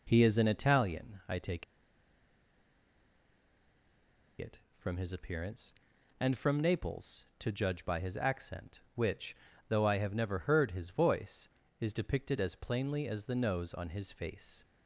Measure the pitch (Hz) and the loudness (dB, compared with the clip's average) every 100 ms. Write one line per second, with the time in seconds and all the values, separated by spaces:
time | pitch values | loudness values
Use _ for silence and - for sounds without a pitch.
0 | - 117 117 107 110 104 139 139 101 80 | 6 8 8 6 2 4 4 4 4 -4
1 | 127 101 - 92 - 87 - _ _ _ | -10 -16 -4 -4 -2 -6 -6 _ _ _
2 | _ _ _ _ _ _ _ _ _ _ | _ _ _ _ _ _ _ _ _ _
3 | _ _ _ _ _ _ _ _ _ _ | _ _ _ _ _ _ _ _ _ _
4 | _ _ _ - 85 - _ _ 92 90 | _ _ _ -12 -12 -12 _ _ -6 -4
5 | 90 92 - 82 90 113 - - _ _ | -4 -6 -6 -4 -4 -8 -14 -16 _ _
6 | _ _ 131 127 143 147 160 180 90 90 | _ _ -2 2 0 2 2 2 -2 -4
7 | - - - _ 113 104 98 87 - 85 | -6 -8 -12 _ -6 0 0 0 -2 -2
8 | 92 98 135 131 - - - - - - | -2 -2 -2 -2 -8 -10 -12 -18 -12 0
9 | 113 - - - - - _ 107 107 101 | 0 0 -8 -14 -20 -20 _ 2 4 4
10 | 104 107 110 95 - 156 123 90 82 - | 0 0 0 -2 4 4 4 -2 -4 2
11 | 165 101 101 - - _ _ _ 110 110 | 4 2 -2 -8 -10 _ _ _ -4 -2
12 | 107 135 - 135 92 - - 123 139 147 | -2 -2 -2 -2 -2 -4 -4 -2 -2 -4
13 | 135 107 101 123 120 90 87 - 87 98 | -4 -6 -2 0 2 0 -2 -6 -6 -6
14 | 98 - 82 - - - - _ | -6 -6 -8 -6 -8 -8 -12 _